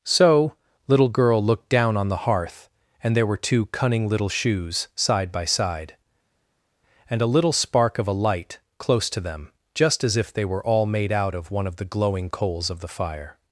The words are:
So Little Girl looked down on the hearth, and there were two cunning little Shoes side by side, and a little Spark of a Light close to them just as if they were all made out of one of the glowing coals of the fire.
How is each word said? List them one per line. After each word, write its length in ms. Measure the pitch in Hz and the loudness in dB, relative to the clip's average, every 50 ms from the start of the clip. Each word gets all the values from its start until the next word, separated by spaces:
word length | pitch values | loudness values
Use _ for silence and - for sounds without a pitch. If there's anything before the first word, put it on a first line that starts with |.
| _ | _
So 500 | - - - 185 170 156 147 151 151 - _ _ _ _ _ _ | -2 4 6 6 8 8 4 2 0 -6 _ _ _ _ _ _
Little 220 | - 135 135 135 123 | 2 4 4 4 4
Girl 340 | 107 131 127 120 117 110 104 | 4 2 4 4 4 4 4
looked 260 | 110 113 - _ _ | 2 0 0 _ _
down 260 | 127 120 117 113 107 | 2 2 2 2 0
on 140 | 104 98 98 | 0 0 -2
the 160 | 95 87 - | -2 -2 -2
hearth, 440 | 120 110 92 85 - - - - _ _ _ _ _ _ _ - | -2 -2 -2 -2 -6 -12 -20 -20 _ _ _ _ _ _ _ -4
and 120 | 117 117 | 0 2
there 120 | 117 113 | 2 2
were 100 | 104 104 | 0 -2
two 300 | - - - 131 117 107 | -4 -2 0 0 0 0
cunning 420 | - - - 135 123 117 113 110 104 | -2 -4 -2 -2 0 0 0 0 -2
little 200 | 107 104 104 98 | -2 -2 -2 -2
Shoes 580 | - - - 120 107 95 85 85 87 - - _ _ | -4 -2 0 0 0 -2 -4 -6 -6 -8 -8 _ _
side 360 | - - - 113 98 95 90 | -4 -2 0 0 0 -2 -4
by 140 | 87 87 85 | -6 -6 -4
side, 500 | - - - 104 90 85 80 80 78 - _ _ _ _ _ _ _ _ _ _ _ _ _ _ _ _ _ _ _ _ _ _ _ | -2 -2 -2 -2 -4 -4 -8 -12 -16 -20 _ _ _ _ _ _ _ _ _ _ _ _ _ _ _ _ _ _ _ _ _ _ _
and 120 | 123 113 | -2 0
a 60 | 117 | 0
little 260 | 117 123 160 165 170 147 | 2 4 4 2 2 0
Spark 460 | - - - - 123 117 113 - - | 0 -4 2 2 4 4 4 0 -2
of 80 | 104 | -2
a 100 | 101 98 | -2 -2
Light 420 | 98 104 110 98 87 82 _ - - _ _ _ | 0 0 0 -2 -2 -6 _ -20 -20 _ _ _
close 320 | _ - - 127 113 - - | _ 0 0 2 2 0 -4
to 100 | - 107 | -6 -6
them 280 | 85 87 80 76 73 - _ _ _ _ _ | -6 -8 -10 -10 -14 -18 _ _ _ _ _
just 280 | - 156 160 - - - | 0 2 2 2 0 -2
as 120 | 120 101 | 0 0
if 160 | 117 104 - | 0 -2 -2
they 140 | _ 110 104 | _ -4 -4
were 180 | 92 92 95 - | -2 -4 -4 -2
all 220 | 117 113 110 107 | 0 0 0 0
made 260 | 107 104 107 104 98 | 0 -2 -2 -2 -2
out 220 | 104 104 101 98 90 | 0 -2 -2 -2 -4
of 160 | 90 82 - | -6 -8 -6
one 160 | 101 101 98 | -4 -4 -4
of 120 | 95 87 | -4 -4
the 80 | - 98 | -6 -10
glowing 440 | 92 - 104 104 101 98 92 92 90 | -6 -2 0 0 0 0 -2 -4 -6
coals 400 | - - 104 95 85 85 90 - | -4 -4 -4 -4 -4 -4 -6 -6
of 100 | 90 85 | -8 -8
the 80 | 87 | -10
fire. 520 | 85 - - 95 82 78 76 73 73 - _ _ _ | -12 -6 -6 -6 -6 -6 -10 -12 -16 -18 _ _ _